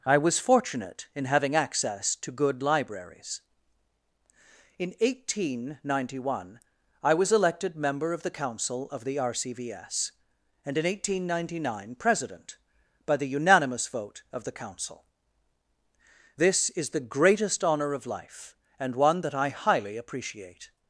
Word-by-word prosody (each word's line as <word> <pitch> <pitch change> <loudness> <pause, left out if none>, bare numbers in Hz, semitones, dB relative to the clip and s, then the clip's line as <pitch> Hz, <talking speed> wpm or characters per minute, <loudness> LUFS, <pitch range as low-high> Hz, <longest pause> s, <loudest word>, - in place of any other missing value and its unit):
I 135 +2 +7
was 170 +3 +4
fortunate 255 -2 +2
in 140 -2 -5
having 140 +2 +2
access 125 -9 +1
to 150 - -9
good 140 0 0
libraries. 130 - -2 1.4
"In 180 +1 -5
eighteen 200 - -2
ninety 135 -1 -2
one 95 +2 -10 0.4
I - - +6
was 190 +5 +3
elected 180 -3 +3
member 150 +2 -1
of 170 -1 -5
the 185 - -3
Council 130 -2 -4
of 135 -5 -8
the 135 +2 -3
R 120 -2 -1
C 125 - -2
V 120 -1 -9
S, - - -3 0.5
and 140 +2 -5
in 155 - +1
eighteen 185 -1 -1
ninety 170 -2 -3
nine 110 +2 -8
president, 230 0 -1 0.5
by 150 - +4
the 145 0 -4
unanimous 140 -4 +5
vote 105 - -9
of - - -8
the - - -7
Council. - - -9 1.3
This 180 +5 +5
is 160 -7 -3
the 150 -7 -4
greatest 190 - +4
honor 145 -3 +2
of 140 - -6
life, - - -10 0.2
and 130 -2 -4
one 155 +6 +5
that 150 -3 -4
I 135 +1 +1
highly 135 - +1
appreciate. 115 -6 -10
145 Hz, 150 wpm, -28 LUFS, 125-170 Hz, 1.4 s, I